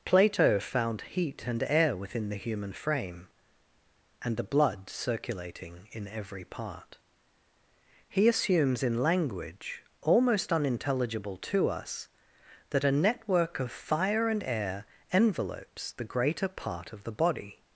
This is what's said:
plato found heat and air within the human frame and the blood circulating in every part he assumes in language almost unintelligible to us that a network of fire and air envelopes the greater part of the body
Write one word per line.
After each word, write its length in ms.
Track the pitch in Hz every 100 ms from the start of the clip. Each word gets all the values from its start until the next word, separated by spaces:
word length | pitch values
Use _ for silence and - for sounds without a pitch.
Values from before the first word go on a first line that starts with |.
plato 540 | - 190 208 202 147 101
found 420 | - 127 117 110
heat 460 | - 180 165 - -
and 160 | 117
air 320 | 127 151 160
within 340 | 95 98 120 104
the 60 |
human 380 | 101 117 107 101
frame 560 | - - 143 92 87 92 _ _ _ _ _ _ _ _ _
and 160 | 120 113
the 60 |
blood 460 | 101 143 139 98 98
circulating 1000 | - - 113 - 98 87 - 87 87 98
in 160 | 110 101
every 360 | 110 101 98
part 540 | 90 - 107 85 - - _ _ _ _ _ _ _ _ _ - _
he 180 | 190 220
assumes 560 | 226 - 175 139 127
in 180 | 127 117
language 840 | 143 185 147 95 80 92 - - _ _
almost 500 | - 208 254 208 -
unintelligible 840 | 165 143 120 147 131 120 110 104 95
to 320 | - 196 147
us 380 | 82 - - - _ _ _ - - _
that 120 | 139
a 80 | 143
network 680 | 139 185 247 - 180 165 -
of 120 | 127
fire 560 | - - 156 190 220 226
and 160 | 220
air 420 | - 113 101 95 - - _
envelopes 760 | 185 226 165 95 90 98 - -
the 120 | -
greater 440 | 110 127 131 170 190
part 440 | - 110 87 85
of 120 | 101
the 80 | -
body 500 | 107 170 135 101 - _